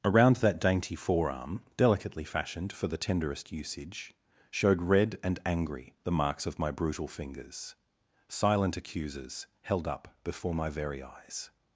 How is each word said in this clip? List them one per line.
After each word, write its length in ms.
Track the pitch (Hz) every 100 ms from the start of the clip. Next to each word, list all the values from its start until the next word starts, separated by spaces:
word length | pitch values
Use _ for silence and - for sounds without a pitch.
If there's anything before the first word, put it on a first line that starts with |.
Around 340 | 104 107 123 123
that 220 | 107 82
dainty 360 | 92 95 -
forearm, 680 | 85 - 85 78 67 64 98 _ -
delicately 460 | 123 101 98 -
fashioned 500 | 78 80 - 85 95
for 140 | - 85
the 100 | 80
tenderest 540 | - 92 76 71 -
usage, 640 | 78 73 - 73 - - _ _ _ _
showed 320 | - 101 92
red 380 | 87 98 110 -
and 180 | 92 90
angry 480 | 92 85 78 67 64 _
the 80 | -
marks 360 | 85 71 71 -
of 100 | -
my 140 | 78
brutal 360 | 71 80 73 73
fingers, 680 | - 69 67 - - - - _ _ _ _ _
silent 480 | - 104 104 95
accusers 680 | 87 - 85 76 69 64 - - _
held 260 | - 95 78
up 200 | 69 - _
before 320 | - - 90
my 140 | 82 80
very 320 | 73 73 69
eyes. 480 | 65 - - - - _ _